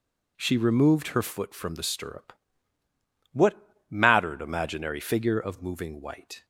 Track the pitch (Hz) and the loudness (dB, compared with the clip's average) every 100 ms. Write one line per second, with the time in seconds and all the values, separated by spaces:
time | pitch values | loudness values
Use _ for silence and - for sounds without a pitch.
0 | _ _ _ _ - 123 117 117 147 156 | _ _ _ _ -2 2 2 6 6 4
1 | - 123 - - - - 87 78 - - | 0 -4 -4 -6 -8 -8 -10 -8 -8 -8
2 | 69 - - _ _ _ _ _ _ _ | -10 -14 -20 _ _ _ _ _ _ _
3 | _ _ _ 127 196 - _ _ _ 104 | _ _ _ 2 2 2 _ _ _ 4
4 | 117 110 87 69 76 85 82 78 78 73 | 6 6 2 -8 -6 -4 -4 -6 -6 -6
5 | - 117 117 110 101 90 90 87 85 73 | -2 -2 0 -2 -4 -8 -10 -8 -10 -10
6 | 69 - _ - | -14 -14 _ -20